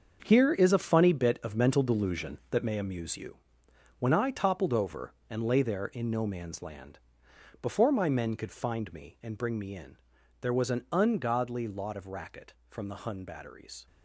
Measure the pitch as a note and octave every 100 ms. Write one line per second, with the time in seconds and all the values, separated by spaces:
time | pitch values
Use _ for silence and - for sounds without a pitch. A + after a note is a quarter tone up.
0 | _ _ - A3+ C4+ E4 F#3 F#3+ - E3
1 | F3+ D3 A#2+ B2 A2 G#2+ B2+ C#3+ B2+ A2
2 | G2 E2+ D2 C#2+ _ B2 A2+ G#2 G2 F2+
3 | E2 - - - _ _ _ _ _ _
4 | B2 E3+ C4 C4 G3 F#3 F3 A#2 F#2+ C#2+
5 | B1+ _ _ A2 A2+ C3 A#2+ G2 G2 A#2+
6 | A#2 A2 A2 F#2 E2+ D#2+ E2+ D2 C#2 D2
7 | _ _ _ - - - B2 - B3+ C4
8 | F3 B2+ A2+ A2 G#2+ - A#2+ A2+ G#2+ D#2+
9 | E2+ _ A#2 G#2+ A#2+ A2 G2 F#2+ C#2 -
10 | _ _ _ _ B2 B2 B2 A#2+ - F3
11 | A3 A3 A#2+ B2 B2 A#2+ A#2 G2 G2+ G2+
12 | F#2+ F#2+ F#2 - - _ _ - G2+ G2
13 | A#2 G2 F2+ D2+ C#2+ - - - - _